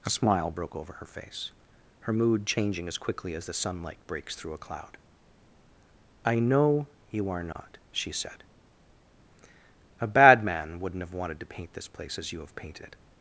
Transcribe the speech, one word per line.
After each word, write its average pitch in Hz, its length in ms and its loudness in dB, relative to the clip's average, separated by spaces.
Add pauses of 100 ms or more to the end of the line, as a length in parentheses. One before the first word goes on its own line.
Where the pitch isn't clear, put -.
A - 60 -6
smile 90 400 2
broke 82 260 -8
over 78 180 -10
her - 120 -14
face - 460 -14 (540)
her 113 80 0
mood 110 340 2
changing 98 400 -2
as 85 100 -8
quickly 92 380 -6
as 82 100 -8
the 87 80 -10
sunlight 87 540 -6
breaks 80 280 -8
through 80 180 -10
a 78 100 -12
cloud. - 340 -12 (1300)
"I 117 140 2
know 143 480 4 (240)
you 104 180 -2
are 87 140 -4
not" - 340 -12 (140)
she - 200 -6
said - 320 -10 (1600)
"a 113 80 -2
bad 127 340 12
man 82 380 -4
wouldn't 92 220 -4
have 87 100 -8
wanted 90 280 -6
to - 60 -10
paint - 280 -12
this - 120 -12
place - 320 -10
as 82 140 -8
you 85 80 -10
have 76 160 -16
painted - 300 -14
it." - 120 -18 (260)